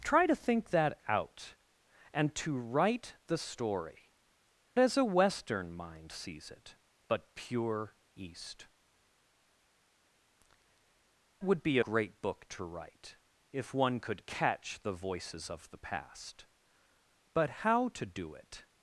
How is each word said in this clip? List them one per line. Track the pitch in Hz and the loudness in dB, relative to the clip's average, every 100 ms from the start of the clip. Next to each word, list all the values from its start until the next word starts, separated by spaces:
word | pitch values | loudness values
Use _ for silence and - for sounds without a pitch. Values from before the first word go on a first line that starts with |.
Try | - 302 | 6 6
to | 359 | 6
think | 294 - 233 - | 4 4 2 4
that | 170 151 - - | 4 4 0 0
out, | 107 80 - - - _ _ _ _ - | 0 0 -12 -18 -20 _ _ _ _ -6
and | 147 151 | 0 0
to | - 170 | 0 -4
write | 135 117 135 190 240 - - - | -4 -2 2 2 2 -8 -20 -6
the | 165 | -4
story, | - - 113 95 80 - _ _ _ _ _ _ _ - | -4 -4 -2 -2 -4 -12 _ _ _ _ _ _ _ 2
as | 254 277 | 4 4
a | |
Western | 247 180 196 - - 104 87 | 4 6 4 2 -4 -4 -4
mind | 85 85 80 80 | -10 -12 -14 -16
sees | - - 76 - | -12 -10 -12 -14
it, | - - - _ _ _ | -18 -20 -20 _ _ _
but | 175 - | -2 -2
pure | - - 123 117 107 110 _ _ | -16 -4 -2 0 -2 -4 _ _
East." | - 90 82 - - - _ _ _ _ _ _ _ _ _ _ _ _ _ _ _ _ _ _ _ _ _ _ _ _ _ _ _ | -16 -14 -14 -16 -16 -20 _ _ _ _ _ _ _ _ _ _ _ _ _ _ _ _ _ _ _ _ _ _ _ _ _ _ _
"Would | 185 180 | 0 2
be | 160 131 | 4 4
great | 110 110 101 - | 4 2 0 -4
book | 101 90 - | -4 -4 -12
to | - 87 | -10 -8
write | 85 80 _ - - _ _ _ | -8 -12 _ -20 -20 _ _ _
if | 139 120 | -8 -4
one | 135 131 123 | 2 2 2
could | - 101 - | -4 -6 -6
catch | - 147 104 - - | 0 0 0 -8 -6
the | 107 | -6
voices | 90 95 90 - 82 - | -4 -4 -4 -6 -10 -10
of | 82 - | -12 -14
the | - | -16
past. | - 82 69 - - - - _ _ _ _ _ _ _ _ | -8 -8 -8 -16 -16 -18 -20 _ _ _ _ _ _ _ _
But | 165 147 123 | 0 0 2
how | 220 233 247 | 2 4 2
to | - 110 | -4 -8
do | 95 82 | -6 -8
it?" | 69 - - - _ | -10 -18 -20 -20 _